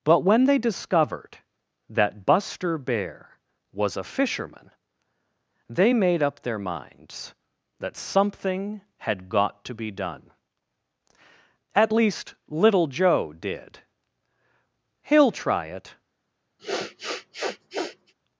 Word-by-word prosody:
But 165 +3 +6
when 220 +7 +6
they 280 +1 +5
discovered 170 - -1 0.5
that 105 -1 0
Buster 180 -4 +2
Bear 120 -7 -5 0.3
was 100 -2 -2
a - - -4
fisherman, - - -3 1.0
they 190 - +4
made 180 -9 +3
up 145 0 -1
their 115 -3 -3
minds 90 -4 -9 0.5
that - - -7
something 195 +1 -1 0.2
had 95 -4 -4
got 105 -1 0
to 125 - -8
be 110 -1 -6
done. 95 -4 -8 1.4
At 215 +1 +5
least, 220 -5 +1
Little 175 +2 +4
Joe 155 - +2
did. 80 - -8 1.2
"He'll 290 -4 +6
try - - -1
it - - -13
165 Hz, 100 wpm, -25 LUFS, -, 1.4 s, But